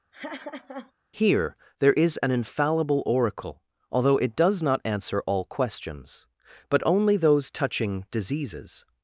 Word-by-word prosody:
Here 215 -1 +2 0.2
there 140 0 +6
is 165 0 +4
an 130 - +1
infallible 145 +4 0
oracle, 120 -3 -2 0.3
although 135 +3 +3
it 125 -3 -2
does 180 +3 +3
not 135 -4 +1
answer 105 -2 -3
all 95 -2 -1
questions, 70 -6 -6 0.4
but 145 - +2
only 205 +4 +3
those 150 -7 +3
touching 105 -9 -2
diseases. 125 +4 -4
140 Hz, 120 wpm, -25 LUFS, 115-160 Hz, 0.4 s, there